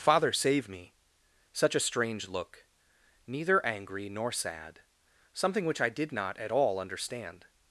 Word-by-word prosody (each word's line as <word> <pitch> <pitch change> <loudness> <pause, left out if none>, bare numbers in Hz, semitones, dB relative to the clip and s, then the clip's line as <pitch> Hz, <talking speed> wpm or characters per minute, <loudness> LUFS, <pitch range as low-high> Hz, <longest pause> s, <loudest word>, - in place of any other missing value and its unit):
Father - - +6
save 135 -3 +3
me 90 -2 -15 0.6
such - - +3
a - - +5
strange 115 -4 0
look, 95 - -8 0.6
neither 165 +10 +3
angry 100 -2 -4
nor 110 +4 -4
sad 80 -6 -4 0.5
something 190 +3 +1
which 155 -3 -1
I 120 -2 +4
did 150 +7 -4
not 100 -4 -4
at 110 0 -6
all 130 -7 +3
understand. 95 0 -7
110 Hz, 150 wpm, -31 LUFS, 95-140 Hz, 0.6 s, Father